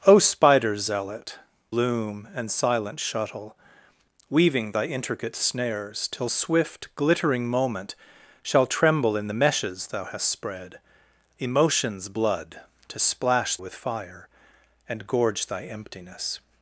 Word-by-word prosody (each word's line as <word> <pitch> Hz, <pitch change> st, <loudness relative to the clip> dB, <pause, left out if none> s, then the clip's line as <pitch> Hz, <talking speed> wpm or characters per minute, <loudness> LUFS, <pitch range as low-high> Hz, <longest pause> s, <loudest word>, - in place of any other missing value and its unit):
O 195 Hz, +1 st, +13 dB
spider 140 Hz, -, +6 dB
zealot 100 Hz, +1 st, -5 dB, 0.3 s
Loom 115 Hz, -3 st, -2 dB
And 120 Hz, -3 st, -5 dB
silent 115 Hz, -2 st, 0 dB
shuttle, 110 Hz, -1 st, -5 dB, 0.8 s
Weaving 135 Hz, -9 st, +3 dB
thy 110 Hz, 0 st, -1 dB
intricate 125 Hz, -2 st, -5 dB
snares 110 Hz, -4 st, -1 dB
Till 120 Hz, -, -4 dB
swift 165 Hz, +5 st, 0 dB
glittering 145 Hz, -5 st, +1 dB
moment 120 Hz, -6 st, -2 dB, 0.5 s
Shall 130 Hz, -, +4 dB
tremble 140 Hz, -6 st, +3 dB
in 105 Hz, 0 st, -4 dB
the 105 Hz, -, -5 dB
meshes 115 Hz, -9 st, +1 dB
thou -, -, -6 dB
hast -, -, -1 dB
spread, -, -, -7 dB, 0.6 s
Emotion's 130 Hz, -, +1 dB
blood 100 Hz, -6 st, -3 dB, 0.3 s
To -, -, -8 dB
splash 125 Hz, -2 st, +2 dB
with 95 Hz, 0 st, -13 dB
fire 95 Hz, -6 st, -8 dB, 0.6 s
And 110 Hz, -3 st, -8 dB
gorge 115 Hz, -6 st, +1 dB
thy -, -, -7 dB
emptiness 95 Hz, -4 st, -8 dB
115 Hz, 120 wpm, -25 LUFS, 105-130 Hz, 0.8 s, O